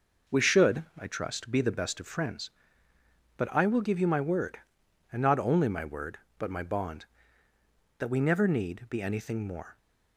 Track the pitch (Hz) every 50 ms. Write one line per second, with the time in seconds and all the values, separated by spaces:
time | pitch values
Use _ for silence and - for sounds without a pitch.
0 | _ _ _ _ _ _ - 135 131 - - 196 175 110 110 151 160 - _ -
1 | - 101 - - 82 85 - - - 117 113 131 127 120 92 98 90 - - -
2 | - - - - 165 120 92 - - - _ _ _ _ _ _ _ _ _ _
3 | _ _ _ _ _ _ _ - 123 - - 147 175 208 226 247 208 208 202 175
4 | 185 175 160 147 139 151 180 180 113 - - - - _ _ _ _ _ _ _
5 | _ _ - 117 131 135 143 135 - 113 151 180 156 113 95 82 78 76 71 73
6 | 73 80 - - _ _ _ _ 110 98 95 87 87 87 104 101 98 82 78 78
7 | - _ _ _ _ _ _ _ _ _ _ _ _ _ _ _ _ _ _ _
8 | 127 120 127 131 139 156 170 180 208 190 156 120 98 87 90 - 123 - - 113
9 | 98 98 104 107 - - 113 113 107 98 90 82 82 - - _ _ _ _ _
10 | _ _ _